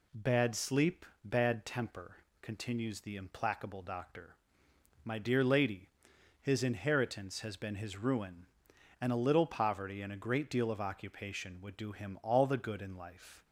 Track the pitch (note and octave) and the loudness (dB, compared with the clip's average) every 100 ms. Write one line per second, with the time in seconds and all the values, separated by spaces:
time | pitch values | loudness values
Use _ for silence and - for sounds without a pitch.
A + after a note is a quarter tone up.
0 | _ A2 G#2+ B2 A#2+ A2 - C3+ D#3+ - | _ -4 2 4 4 0 0 4 4 2
1 | - _ G#2 A#2+ A#2+ A2+ - B2 A2+ - | -20 _ -2 2 2 2 -4 -4 -4 -6
2 | F2+ - _ _ - G#2+ - A#2 A2+ G2 | -14 -18 _ _ -12 -8 -4 -2 -4 -6
3 | G#2 G2+ F#2+ - A2+ G2+ A2 G2 F2+ F2+ | -8 -8 -10 -2 -2 -2 -8 -10 -8 -8
4 | E2+ F2+ F2 - _ _ _ _ _ _ | -10 -16 -18 -20 _ _ _ _ _ _
5 | A#2 A2 G#2 C3 B2+ C#3 C3 F#2+ F#2+ _ | -6 -4 4 4 6 6 4 0 -12 _
6 | - _ _ _ - C3 A#2+ A#2 D3 D3 | -20 _ _ _ 0 2 2 0 2 2
7 | A#2 - G2 - A2 G2 G#2+ G2 A2 G2+ | 2 -4 -8 -8 -8 -6 -6 -6 -6 -2
8 | A#2+ B2+ F#2+ F2 F2 _ _ _ - _ | 0 0 -2 -10 -20 _ _ _ -20 _
9 | B2+ A#2+ B2+ D#3 E3 - A2 G2 F#2+ G2 | 0 2 6 6 4 2 0 0 -6 -6
10 | G2+ G2 G#2 C3 D3+ B2 A2+ G#2 G2 F#2+ | -8 -6 0 0 2 0 0 0 -4 -6
11 | G2+ - G2+ G2 F#2+ F2+ G2+ G2 G#2+ - | -12 -8 -8 -8 -10 -12 -12 -8 -10 -8
12 | G2+ F#2+ A2 B2 C3+ C3 A2 G2+ G2 F#2 | -10 -8 4 6 6 2 -2 -6 -8 -10
13 | F2 F#2 - - _ | -14 -16 -20 -20 _